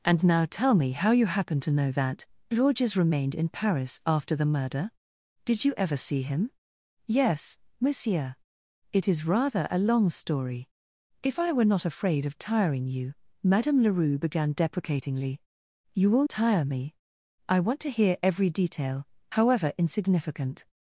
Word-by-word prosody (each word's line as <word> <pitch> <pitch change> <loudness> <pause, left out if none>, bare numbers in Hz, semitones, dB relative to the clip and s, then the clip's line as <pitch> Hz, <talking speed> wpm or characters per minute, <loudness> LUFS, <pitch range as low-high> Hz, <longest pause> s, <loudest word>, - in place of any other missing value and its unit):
"And 170 0 +3
now 165 -2 +5
tell 260 +8 +2
me 140 - +3
how 170 +12 +2
you 240 -1 +5
happen 175 -5 -1
to 150 - -1
know 145 -2 +1
that 130 0 -2 0.3
Georges 245 -3 +2
remained 150 -6 +1
in 165 +1 -1
Paris 155 - -2
after 160 -1 0
the 150 0 0
murder? 145 - -2 0.5
Did 235 -3 +1
you 280 0 +3
ever 185 -7 0
see 135 0 -1
him?" 150 - -2 0.5
"Yes, 230 - +1 0.2
Monsieur. 210 - 0 0.6
It 195 -2 +1
is 165 -5 +1
rather 240 +11 +1
a 180 - 0
long 215 -1 +3
story. 130 -6 -3 0.6
If 270 +4 -2
I 345 -1 0
were 235 -6 +4
not 195 -4 +1
afraid 160 -3 -1
of 145 +1 -7
tiring 175 - 0
you" 130 +1 -5 0.3
Madame 235 +8 +4
Leroux 170 -9 +2
began 155 0 -1
deprecatingly. 140 -4 -3 0.5
"You 200 -1 +3
will 255 +6 +4
tire 215 - +1
me. 135 +2 -5 0.5
I 185 0 +4
want 235 - 0
to 300 - -4
hear 210 -7 +2
every 190 0 +2
detail, 145 -6 -3 0.2
however 220 -9 +3
insignificant." 165 -6 -1
170 Hz, 155 wpm, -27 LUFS, 145-215 Hz, 0.6 s, now